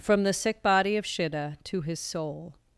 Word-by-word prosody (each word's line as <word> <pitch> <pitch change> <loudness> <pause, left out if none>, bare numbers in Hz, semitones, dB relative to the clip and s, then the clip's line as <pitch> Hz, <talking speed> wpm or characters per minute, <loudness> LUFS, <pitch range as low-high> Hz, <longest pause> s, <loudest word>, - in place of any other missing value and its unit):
'From 205 -1 +4
the 195 0 +3
sick 220 +4 -1
body 195 0 +5
of 210 -2 -1
Shida 150 -5 -3
to 190 - -3
his 160 +1 -5
Soul.' 165 0 -6
190 Hz, 195 wpm, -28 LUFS, 160-200 Hz, -, body